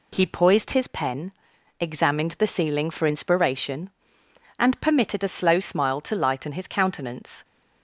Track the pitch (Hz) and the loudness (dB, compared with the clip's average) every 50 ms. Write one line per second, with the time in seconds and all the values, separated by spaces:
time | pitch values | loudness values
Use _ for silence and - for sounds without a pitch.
0 | _ _ - - 185 - - - 175 180 196 220 - - - 262 254 - - - | _ _ 0 0 0 0 2 2 4 6 6 4 2 0 0 -2 -2 -2 -6 -4
1 | 160 131 123 135 165 196 _ _ _ _ _ _ _ _ _ _ 175 160 160 - | -4 -4 -4 -4 -8 -10 _ _ _ _ _ _ _ _ _ _ -6 -6 0 2
2 | 170 147 147 151 156 165 - _ 214 208 - - 165 151 147 147 151 165 - - | 2 2 2 2 -2 -2 0 _ -2 0 2 0 0 0 0 -2 -2 -2 -2 0
3 | 165 151 151 147 - - 180 185 175 135 135 - - - 135 143 175 196 _ _ | 0 0 2 0 0 0 2 2 2 0 0 -2 -4 -6 -6 -8 -8 -12 _ _
4 | _ _ _ _ _ _ _ _ _ - _ - 240 254 254 _ - 302 311 285 | _ _ _ _ _ _ _ _ _ -20 _ 0 2 2 2 _ 0 2 2 2
5 | 226 - - 190 - 190 - - - 170 165 180 196 - - 165 139 131 131 143 | 2 0 -2 -2 -2 -2 -2 2 4 4 4 4 2 -2 -2 0 0 0 0 -2
6 | - - 220 196 147 131 135 135 - 151 139 175 185 - - 208 190 190 - - | -4 -4 -2 0 2 0 0 -2 -4 -8 -6 -6 -8 -4 0 0 0 0 0 -4
7 | 139 120 123 - - - - - - _ _ _ _ _ _ _ | -8 -8 -8 -10 -10 -12 -12 -12 -12 _ _ _ _ _ _ _